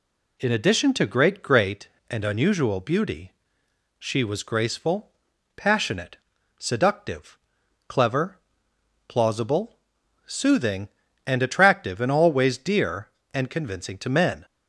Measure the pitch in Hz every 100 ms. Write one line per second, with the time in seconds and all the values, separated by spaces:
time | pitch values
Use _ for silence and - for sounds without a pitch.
0 | _ _ _ _ 123 117 170 220 285 262
1 | 147 120 160 190 - 127 98 101 - _
2 | _ 113 104 104 170 190 120 95 92 185
3 | 190 78 92 _ _ _ _ _ _ _
4 | - 139 110 104 - 113 113 - 160 196
5 | - _ _ _ _ - 202 208 - 92
6 | 82 - _ _ _ _ - 117 95 -
7 | - 80 - _ _ _ _ _ _ -
8 | 117 131 180 _ _ _ _ _ _ _
9 | _ 123 113 110 113 151 226 _ _ _
10 | _ _ - - 269 269 120 95 104 _
11 | _ _ - 127 127 - 196 190 98 90
12 | 123 147 170 135 131 117 - 208 101 90
13 | - _ _ 139 131 165 139 95 - 95
14 | 127 139 170 85 - _